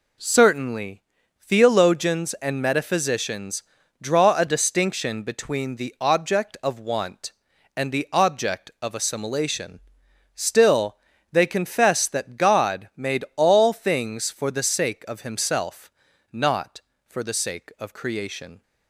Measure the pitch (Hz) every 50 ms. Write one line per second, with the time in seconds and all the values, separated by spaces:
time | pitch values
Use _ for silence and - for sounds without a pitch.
0 | _ _ _ _ - - - 240 240 214 160 143 135 123 117 110 104 98 98 _
1 | _ _ _ _ _ _ _ _ _ - 196 208 233 247 233 196 175 175 175 147
2 | 160 170 165 165 170 160 - - 139 139 139 135 131 131 135 151 147 - 185 170
3 | 143 139 123 113 - - 110 104 98 98 95 - _ _ _ _ _ _ _ _
4 | 131 135 160 170 180 208 180 160 170 143 147 - - - - 180 185 190 - -
5 | - 123 110 110 104 113 113 - - - 147 135 135 131 127 117 123 127 - _
6 | 127 139 156 170 165 - 196 202 214 _ - - - 139 127 113 110 113 117 110
7 | 98 92 95 _ - - _ _ _ _ _ _ _ _ _ 135 135 139 127 143
8 | 143 _ - 165 190 185 147 120 120 104 92 - _ - _ _ - 113 107 110
9 | - - - 110 107 110 127 143 156 147 - - 92 87 90 - _ _ _ _
10 | _ _ _ _ _ _ _ - - - - 220 226 214 151 117 104 104 _ _
11 | _ _ _ _ _ _ - 170 180 175 - 196 180 - - - 233 208 170 -
12 | - - - 135 - - 123 117 175 196 214 180 123 101 95 92 101 - _ -
13 | 131 135 135 131 120 _ _ - 156 170 196 208 220 233 220 - _ 196 170 131
14 | 117 110 110 113 - - - - 143 139 131 135 131 - - - 170 123 104 _
15 | - - 117 - - 123 110 104 - - 160 123 87 87 - - - _ _ _
16 | _ _ _ _ _ _ - 113 135 147 131 98 78 _ _ - _ _ _ _
17 | _ _ _ 127 117 113 110 - - 110 87 85 _ - - _ 110 104 _ -
18 | - 127 113 104 101 95 - - 90 87 87 92 _ _ _ _ _